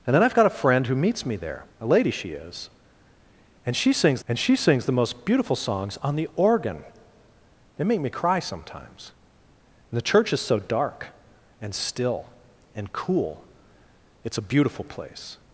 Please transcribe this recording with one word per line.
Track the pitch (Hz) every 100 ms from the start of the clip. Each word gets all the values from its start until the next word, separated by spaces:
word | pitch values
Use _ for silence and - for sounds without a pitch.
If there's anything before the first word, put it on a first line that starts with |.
And | -
then | 139
I've | 240
got | -
a | 208
friend | - 139 127 123
who |
meets | 131 185 233
me | 131
there | 101 82 67 - _
a |
lady | 113 185 190
she | - 92
is | 73 82 - - _ _ _ _ _ _ _ _ _
and | -
she | 123 262
sings | 269 160 123 -
and | 120
she | - 262
sings | - 127
the | 123
most | 127 120 -
beautiful | - 262 - 127
songs | - 98 98 -
on | 139 147
the | 160
organ! | - 196 226 107 76 - - - _ _ _ _ _ _ -
they |
make | 175 220
me | 135
cry | - 170 185
sometimes. | - 82 - 73 - - - _ _ _ _ _ _ _ _
And | 117
the |
church | - 202 -
is | 143
so | - 110
dark, | 95 117 139 - - - _ _ _ _
and | 107
still, | - - - 123 107 - - _ _ _
and | 110 101
cool; | - - 180 85 78 - - _ _ _ _ _ _
it's | 113 -
a |
beautiful | 95 139 143 -
place.' | - - 73 - - - _